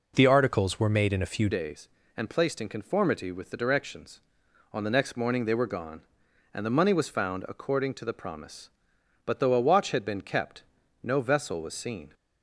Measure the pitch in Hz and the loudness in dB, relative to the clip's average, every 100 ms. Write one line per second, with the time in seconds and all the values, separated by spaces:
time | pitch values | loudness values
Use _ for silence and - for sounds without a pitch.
0 | _ - 131 139 135 - 95 - 107 107 | _ 6 8 8 6 2 0 0 2 4
1 | 104 98 92 - 104 98 78 73 - _ | 2 2 -2 0 0 0 -4 -10 -20 _
2 | _ - 110 - 165 - 107 107 - 190 | _ -10 -4 0 0 -2 -8 -8 -2 2
3 | 185 104 92 90 90 - 120 135 - 80 | 2 2 -4 -8 -10 -4 0 0 -2 -16
4 | 85 - _ _ _ _ _ 107 104 127 | -18 -20 _ _ _ _ _ -4 2 2
5 | - 123 117 123 110 113 117 92 80 78 | 2 -2 0 0 0 0 0 -4 -8 -14
6 | _ _ _ _ _ 101 107 131 196 175 | _ _ _ _ _ -6 0 2 4 2
7 | 139 - 95 92 - - - 139 135 - | 0 -2 -2 -4 -10 -12 -2 -2 -2 -4
8 | 113 110 95 78 73 - - _ _ _ | -8 -8 -10 -10 -14 -18 -20 _ _ _
9 | _ _ - 117 131 123 127 190 - 135 | _ _ -6 0 2 4 4 4 2 -4
10 | 101 101 - 135 78 - _ _ _ _ | -4 -6 -4 -4 -4 -12 _ _ _ _
11 | 113 139 120 147 - 85 80 - - 101 | -2 -2 0 -2 0 -6 -6 -8 -8 -10
12 | 73 _ _ _ | -12 _ _ _